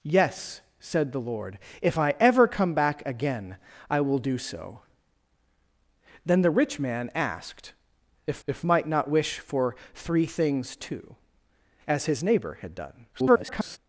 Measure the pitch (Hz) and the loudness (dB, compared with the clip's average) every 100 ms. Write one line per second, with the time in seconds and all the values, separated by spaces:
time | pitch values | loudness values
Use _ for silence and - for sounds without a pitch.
0 | 143 180 160 - - - _ _ - 170 | 4 4 4 0 -14 -16 _ _ -4 -2
1 | 143 131 120 113 98 95 - - 175 165 | 0 -2 -4 -6 -8 -12 -18 -2 0 2
2 | 147 - 240 254 233 - 180 156 147 143 | 0 4 4 6 4 4 0 2 0 0
3 | 143 120 143 120 95 92 - - - 147 | -8 -4 -4 -4 -8 -14 -20 -20 -4 -2
4 | 139 135 135 127 - 82 92 - _ _ | 0 0 0 -4 -6 -12 -12 -16 _ _
5 | _ _ _ _ _ _ _ _ _ _ | _ _ _ _ _ _ _ _ _ _
6 | _ - - 180 175 170 302 - 131 117 | _ -10 2 4 4 4 0 -2 -4 -4
7 | 123 - 135 87 - - - _ _ _ | -4 -2 -4 -4 -12 -18 -20 _ _ _
8 | _ _ - 139 - 135 175 170 156 156 | _ _ -8 -6 -6 -4 2 2 2 -2
9 | 135 156 143 - - 135 127 - - - | 2 0 0 -8 -4 -2 -2 -4 -20 -12
10 | - 165 160 - 156 139 123 - - 123 | -2 0 0 0 0 0 -4 -12 -10 -10
11 | - - _ _ _ _ _ _ - 147 | -10 -20 _ _ _ _ _ _ -4 -2
12 | - 131 175 220 80 - 90 90 69 - | 0 -2 2 2 0 -10 -12 -12 -14 -16
13 | - - 131 233 - - - - | -20 0 4 4 4 -6 -6 -8